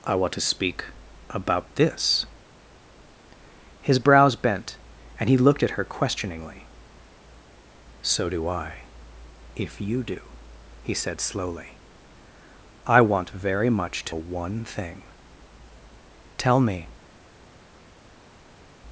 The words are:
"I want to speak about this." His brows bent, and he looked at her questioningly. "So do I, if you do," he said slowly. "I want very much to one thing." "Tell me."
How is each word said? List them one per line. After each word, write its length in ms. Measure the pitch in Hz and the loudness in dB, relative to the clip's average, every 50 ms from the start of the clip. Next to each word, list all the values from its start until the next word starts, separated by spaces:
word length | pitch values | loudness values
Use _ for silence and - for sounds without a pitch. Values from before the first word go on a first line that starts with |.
| - | -2
"I 120 | - 104 | 0 0
want 180 | 92 92 87 - | 2 2 0 -2
to 80 | - | -2
speak 440 | - - - - 98 92 - - - - - - - - - - - - | -2 -4 -2 -2 -2 -4 -4 -6 -12 -12 -16 -18 -20 -20 -20 -20 -16 -8
about 460 | - 104 90 - 90 90 - - - | -8 -4 0 0 0 0 -2 -4 2
this." 500 | - 147 165 - - - - - - - - - - - - - - - - - - - - - - - - - - - - - - - - - - - - - - | 2 2 2 2 -2 0 0 0 0 -2 -6 -12 -20 -20 -20 -20 -20 -20 -20 -20 -20 -20 -20 -20 -20 -20 -20 -20 -20 -20 -20 -20 -20 -20 -20 -20 -20 -20 -20 -20 -6
His 200 | - - 135 127 | 0 2 2 4
brows 360 | 117 143 139 139 139 139 120 | 6 8 10 10 10 8 6
bent, 420 | - - 120 101 92 - - - - - - - - - - - - | 2 0 0 0 0 -6 -10 -14 -14 -18 -20 -20 -20 -20 -20 -8 -2
and 100 | 110 104 | 4 4
he 80 | 131 | 4
looked 240 | 127 127 117 117 - | 8 8 6 6 6
at 160 | 120 107 - | 0 0 0
her 80 | - 95 | -4 -4
questioningly. 840 | - - - 143 123 - - - 98 82 80 80 80 - - - - - - - - - - - - - - - - - - - - - - - - - - - - - - | -6 -2 -2 -2 -2 -2 -4 -6 -6 -6 -8 -10 -12 -14 -16 -18 -20 -20 -20 -20 -20 -20 -20 -20 -20 -20 -20 -20 -20 -20 -20 -20 -20 -20 -20 -20 -20 -20 -20 -20 -20 -20 -10
"So 260 | - - - - 98 | -4 -2 -2 0 0
do 200 | 87 90 82 80 | -2 -2 -2 -2
I, 400 | 85 90 85 78 80 - - - - - - - - - - - - - - - - - | -2 -4 -4 -6 -8 -12 -14 -18 -20 -20 -20 -20 -20 -20 -20 -20 -20 -20 -20 -20 -12 -6
if 240 | - 104 82 - - | -6 -6 -6 -6 -6
you 240 | - 202 117 131 120 | -4 -2 -2 -2 -4
do," 340 | 104 90 76 - - - - - - - - - - - - | -6 -8 -10 -10 -18 -20 -20 -20 -20 -20 -20 -20 -20 -20 -10
he 140 | - - 104 | -6 -4 -4
said 260 | - - 98 87 - | -4 -4 -4 -4 -4
slowly. 580 | - - - 101 90 90 85 80 - - - - - - - - - - - - - - - - - - - - - - - - - | -6 -6 -4 -4 -4 -4 -6 -8 -12 -16 -20 -20 -20 -20 -20 -20 -20 -20 -20 -20 -20 -20 -20 -20 -20 -20 -20 -20 -20 -20 -20 -12 0
"I 140 | - 117 123 | 6 8 8
want 280 | 120 104 101 92 87 - | 8 8 4 0 0 -4
very 400 | - 95 95 98 95 101 110 123 | -10 -4 -2 0 0 2 2 2
much 340 | 117 101 90 85 - - - | 2 0 -2 -4 -6 -8 -8
to 100 | - 82 | -6 -8
one 500 | 80 80 87 87 87 85 90 104 117 117 | -8 -8 -6 -6 -6 -4 -4 -6 -6 -8
thing." 400 | - - - 95 85 82 - - - - - - - - - - - - - - - - - - - - - - - - - - - - - | -8 -8 -8 -8 -8 -10 -14 -18 -20 -20 -20 -20 -20 -20 -20 -20 -20 -20 -20 -20 -20 -20 -20 -20 -20 -20 -20 -20 -20 -20 -20 -20 -16 -10 -2
"Tell 220 | - 127 123 135 | 2 4 6 6
me." 300 | 131 110 95 87 82 - - - - - - - - - - - - - - - - - - - - - - - - - - - - - - - - - - - - - - - - - | 4 2 0 -4 -8 -14 -18 -20 -20 -20 -20 -20 -20 -20 -20 -20 -20 -20 -20 -20 -20 -20 -20 -20 -20 -20 -20 -20 -20 -20 -20 -20 -20 -20 -20 -20 -20 -20 -20 -20 -20 -20 -20 -20 -20 -20